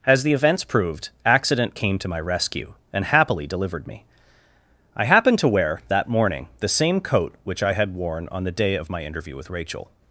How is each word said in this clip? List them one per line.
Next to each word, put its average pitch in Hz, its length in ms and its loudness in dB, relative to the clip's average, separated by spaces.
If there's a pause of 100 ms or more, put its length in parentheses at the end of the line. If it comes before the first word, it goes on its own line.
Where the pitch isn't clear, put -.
As 131 200 6
the 151 100 4
events 147 300 2
proved, 87 460 -2 (160)
accident 123 500 2
came 98 260 -2
to 95 100 -6
my 82 120 -4
rescue, - 540 -4 (180)
and - 120 -2
happily 120 420 2
delivered 90 400 -6
me. - 180 -16 (920)
I 107 100 0
happened 214 340 6
to 147 100 4
wear, 90 400 2
that 98 180 0
morning, 98 420 0 (100)
the 107 100 -4
same 175 320 0
coat 101 340 0 (100)
which 95 180 -4
I 98 100 2
had 98 220 -2
worn 82 360 -6
on 92 120 -4
the 92 80 -2
day 98 240 0
of 82 160 -6
my 85 120 -4
interview 76 320 -10
with 69 140 -12
Rachel. 87 400 -10 (220)